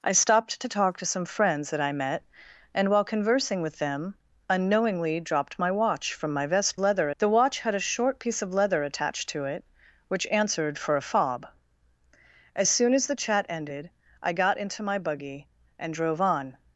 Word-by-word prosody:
I - - +1
stopped 225 +4 +5
to 255 - -5
talk 195 -4 +1
to 180 - -8
some 180 0 -1
friends 170 -7 0
that 155 -1 -2
I 140 0 0
met, 135 -1 -3 0.5
and 195 0 +2
while 205 0 +5
conversing 220 0 0
with 155 -2 -5
them 150 +7 -4 0.3
unknowingly 185 -4 +1
dropped 155 -2 -3
my 180 0 +2
watch 215 +4 0
from 155 -2 -5
my 140 0 -1
vest 195 +3 +1
leather. 195 -6 +2
The 210 - +3
watch 245 +5 +4
had 220 -3 -1
a 195 -1 -1
short 255 +2 0
piece 235 -1 -2
of 195 -3 -6
leather 195 -6 +2
attached 145 +1 -4
to 145 -2 -5
it, 140 - -6 0.4
which 190 -1 -1
answered 165 -8 0
for 150 - 0
a 140 - -3
fob. 125 -2 0 1.1
As 195 -1 +4
soon 240 +1 +5
as 270 0 +4
the 285 -3 -3
chat 205 -2 +2
ended 150 -1 -8 0.3
I 175 - 0
got 185 +3 +2
into 205 +1 -7
my 200 -1 -1
buggy, 145 -5 -7 0.3
and 165 - -6
drove 160 +2 -2
on. 140 -9 0
185 Hz, 190 wpm, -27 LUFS, 150-210 Hz, 1.1 s, stopped